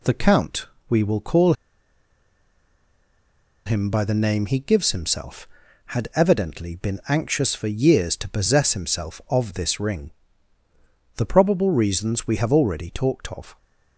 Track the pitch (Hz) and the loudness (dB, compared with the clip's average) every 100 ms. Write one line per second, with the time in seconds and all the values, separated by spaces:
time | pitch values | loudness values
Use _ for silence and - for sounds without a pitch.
0 | - 123 196 185 82 - - _ _ 113 | -2 2 4 4 2 -10 -14 _ _ 0
1 | 104 107 - 170 175 156 _ _ _ _ | 0 -2 0 2 4 2 _ _ _ _
2 | _ _ _ _ _ _ _ _ _ _ | _ _ _ _ _ _ _ _ _ _
3 | _ _ _ _ _ _ - 107 101 107 | _ _ _ _ _ _ -4 -2 0 0
4 | 104 107 107 107 98 135 - 214 - 95 | 0 0 2 0 0 -2 2 2 2 -4
5 | 85 - - - - - _ _ - 127 | -4 -6 -8 -16 -20 -20 _ _ -6 -6
6 | 107 - 165 147 85 - 87 85 104 95 | -4 0 4 4 0 -6 -10 -6 -6 -6
7 | - 147 - - 139 - 110 107 143 135 | -2 -2 -2 -4 -4 -2 -6 2 4 4
8 | 85 - - 110 90 143 139 101 85 - | 2 -6 -6 -4 2 2 2 -2 -4 -6
9 | 80 - - 127 113 87 85 - 104 90 | -8 -12 -2 -2 -2 -6 -6 -4 -4 -6
10 | 69 - _ _ _ _ _ _ _ _ | -10 -18 _ _ _ _ _ _ _ _
11 | _ - 113 185 196 180 196 143 104 92 | _ -6 2 4 4 2 2 2 2 0
12 | 107 113 - 107 110 147 120 78 85 - | -2 -4 -2 -2 2 2 2 -2 -8 -4
13 | 131 127 - - - - _ _ _ | -4 -4 -12 -14 -14 -20 _ _ _